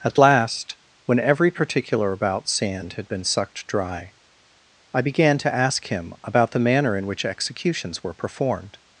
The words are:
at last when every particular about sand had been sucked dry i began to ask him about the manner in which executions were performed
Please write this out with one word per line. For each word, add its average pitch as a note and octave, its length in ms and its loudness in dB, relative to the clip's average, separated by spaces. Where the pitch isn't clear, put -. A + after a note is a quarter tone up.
at - 160 2
last C3+ 600 4
when B2 120 4
every C#3+ 320 2
particular C3 640 -2
about G2 360 -2
sand F#2+ 460 -4
had G2+ 140 -10
been F#2 160 -6
sucked - 420 -4
dry F#2 460 -4
i C3 80 2
began C#3+ 380 2
to C#3 160 -2
ask B2+ 320 0
him F2 260 -6
about A#2 280 2
the C3 80 -2
manner A#2+ 380 2
in G2 100 -4
which G2 180 -6
executions - 800 -6
were E2+ 120 -6
performed G2+ 640 -4